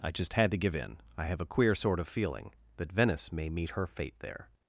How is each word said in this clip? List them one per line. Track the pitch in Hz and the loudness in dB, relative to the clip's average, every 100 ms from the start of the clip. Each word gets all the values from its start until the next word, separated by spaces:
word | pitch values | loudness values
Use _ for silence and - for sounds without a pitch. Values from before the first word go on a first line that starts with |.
I | 80 | -2
just | 85 90 | -2 0
had | - 107 | 4 4
to | 95 | 4
give | 95 | 0
in, | 78 53 55 - - | 0 -6 -12 -14 -6
I | 80 | -4
have | 90 | -2
a | 85 | 0
queer | - 117 | 4 4
sort | 98 110 87 | 4 2 0
of | 85 | -2
feeling | - 95 58 - - - - | -2 -2 -4 -10 -18 -20 -8
that | 82 | -2
Venice | 90 117 78 - | 4 4 2 -4
may | 80 80 | -4 -2
meet | 85 82 | -2 -2
her | - 95 | -2 -4
fate | - 71 _ | -4 -8 _
there. | - - - _ | -12 -12 -16 _